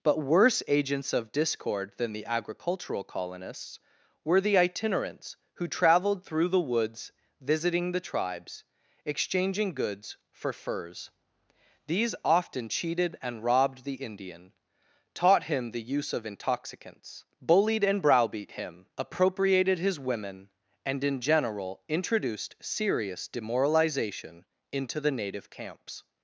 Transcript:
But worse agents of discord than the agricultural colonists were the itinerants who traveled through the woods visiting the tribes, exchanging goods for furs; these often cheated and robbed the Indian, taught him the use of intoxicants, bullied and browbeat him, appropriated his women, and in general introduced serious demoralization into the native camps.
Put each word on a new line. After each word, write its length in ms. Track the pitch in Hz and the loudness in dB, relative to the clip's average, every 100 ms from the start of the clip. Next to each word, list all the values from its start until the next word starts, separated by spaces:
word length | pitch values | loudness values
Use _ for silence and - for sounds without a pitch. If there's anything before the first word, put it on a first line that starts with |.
But 180 | 156 143 | 4 2
worse 420 | 135 170 233 - - | 4 6 6 4 2
agents 460 | 147 135 139 135 | 2 2 -2 0
of 180 | 127 113 | -2 0
discord 600 | 143 160 - 117 101 98 - | 0 0 -2 -2 -2 -4 -4
than 160 | 117 | -4
the 120 | 107 | -4
agricultural 760 | 104 117 110 104 - 185 - 101 | -4 -4 -4 -6 -4 -4 -4 -6
colonists 760 | - 95 90 90 92 135 - - _ _ _ _ | -4 -6 -6 -6 -10 -10 -14 -16 _ _ _ _
were 180 | 156 185 | 2 2
the 160 | 196 196 | 6 4
itinerants 800 | 180 - 220 175 98 87 - - _ | 4 0 -2 0 -2 -8 -16 -18 _
who 120 | - 170 | -8 -6
traveled 580 | - 170 175 196 196 | 2 6 6 4 -2
through 220 | - 160 175 | -2 0 2
the 140 | 180 | 2
woods 500 | 147 120 110 110 - _ _ _ | 2 0 0 -4 -18 _ _ _
visiting 520 | 135 156 170 170 175 | -2 0 2 0 -2
the 80 | 180 | -4
tribes, 640 | - 120 92 90 85 - _ _ _ _ | -4 -4 -2 -6 -10 -18 _ _ _ _
exchanging 680 | 156 147 - 185 190 190 202 | -6 -4 -2 0 0 0 -2
goods 440 | 131 110 101 - - _ | -2 -4 -4 -12 -18 _
for 200 | _ 139 | _ -6
furs; 600 | - - 104 85 90 - _ _ _ _ _ _ _ | -4 -6 -6 -6 -12 -16 _ _ _ _ _ _ _
these 300 | - 185 233 190 | -4 -2 -2 -2
often 420 | 139 170 180 131 113 | 2 2 2 -8 -6
cheated 520 | - 165 165 175 156 | -4 -2 0 -2 -2
and 220 | 127 117 | -8 -4
robbed 400 | 117 127 135 127 | 2 4 2 0
the 120 | 131 131 | -8 -6
Indian, 580 | 123 101 92 85 92 _ _ _ _ _ _ | -8 -8 -10 -12 -18 _ _ _ _ _ _
taught 300 | - 180 190 | 2 6 6
him 280 | 151 143 120 | 4 -2 -2
the 100 | 117 | -6
use 320 | 113 143 - | -2 -4 -2
of 120 | 127 107 | -4 -4
intoxicants, 1000 | 101 - 123 - - - - - - _ _ | -4 -2 -2 -4 -14 -16 -18 -20 -20 _ _
bullied 420 | 127 180 214 220 | 4 6 6 2
and 180 | 196 202 | 2 4
browbeat 500 | 147 127 113 107 101 | 6 6 4 -2 -8
him, 340 | - 98 87 92 - | -8 -8 -10 -14 -8
appropriated 840 | 131 - 185 185 190 185 185 180 | -8 2 2 2 2 4 2 0
his 200 | 190 160 | -2 -2
women, 480 | 131 117 101 95 95 _ _ _ 135 | -4 -4 -4 -10 -18 _ _ _ -6
and 180 | 135 | -2
in 160 | 139 135 | 0 0
general 640 | 123 156 123 104 92 95 - | 2 2 2 -2 -6 -8 -4
introduced 680 | 156 180 226 135 107 - - | -4 0 0 0 -4 -10 -12
serious 680 | - - 214 139 101 90 - | -10 -2 0 0 -2 -6 -8
demoralization 1160 | 120 110 123 143 160 160 139 107 - 80 85 _ _ _ | -8 -2 0 4 4 2 0 -4 -6 -14 -18 _ _ _
into 300 | 139 131 151 | -6 -4 -2
the 100 | 143 | 0
native 380 | 131 101 98 - | 0 -4 -6 -10
camps. 540 | - 107 82 - - _ _ | -14 -12 -14 -16 -18 _ _